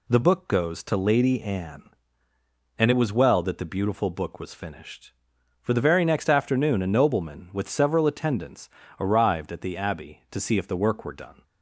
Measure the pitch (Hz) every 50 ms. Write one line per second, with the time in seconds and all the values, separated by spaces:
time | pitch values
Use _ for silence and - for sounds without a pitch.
0 | _ _ 120 120 131 170 185 - _ - - 92 87 85 85 - - - 110 98
1 | 95 104 110 120 127 131 131 120 - 107 98 92 85 80 76 - - - _ _
2 | _ _ _ _ _ _ _ _ _ _ _ _ _ _ _ - 113 117 127 123
3 | 120 104 101 117 135 127 107 92 87 92 87 - 92 78 95 95 101 104 98 -
4 | 107 92 90 98 92 85 - - 80 - - - 92 80 76 76 80 - - -
5 | - - _ _ _ _ _ _ _ _ _ _ _ - 120 120 120 151 170 185
6 | 175 165 160 147 - - 147 143 - - 139 127 147 156 127 95 92 95 101 120
7 | 143 156 135 98 82 78 76 85 87 87 98 98 98 - - - 143 147 156 165
8 | 156 151 151 - - 156 139 92 82 69 - - - _ _ - - - - -
9 | 95 95 107 113 117 107 87 80 78 - 85 85 - 92 87 90 98 101 95 78
10 | 76 73 73 _ _ _ - 107 - - 113 98 87 - 95 87 98 110 107 -
11 | - 85 71 71 67 64 - - _ _ _ _